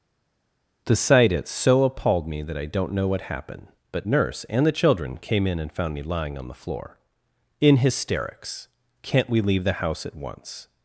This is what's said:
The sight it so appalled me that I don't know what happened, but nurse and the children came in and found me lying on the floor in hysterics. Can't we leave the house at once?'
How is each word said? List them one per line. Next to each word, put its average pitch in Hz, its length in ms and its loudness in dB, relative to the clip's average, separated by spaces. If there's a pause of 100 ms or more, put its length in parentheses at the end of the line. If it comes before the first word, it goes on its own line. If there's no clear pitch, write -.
(840)
The 110 120 4
sight 123 340 6
it 78 160 -2
so 135 360 4
appalled 98 440 0
me 76 140 -6
that 76 160 -8
I 73 80 -4
don't 90 260 -2
know 95 160 0
what 95 140 -2
happened, - 460 -10 (240)
but 92 160 -6
nurse 104 440 -2
and 127 160 0
the 156 80 4
children 85 460 0
came 101 260 0
in 90 140 0
and 76 120 -6
found 82 220 -4
me 73 80 -6
lying 76 380 -6
on 64 100 -10
the 64 60 -14
floor - 440 -10 (640)
in 147 160 8
hysterics. - 880 -4 (360)
Can't - 260 0
we 113 120 4
leave 98 220 2
the 95 100 0
house - 340 -4
at - 80 -10
once?' - 540 -14 (160)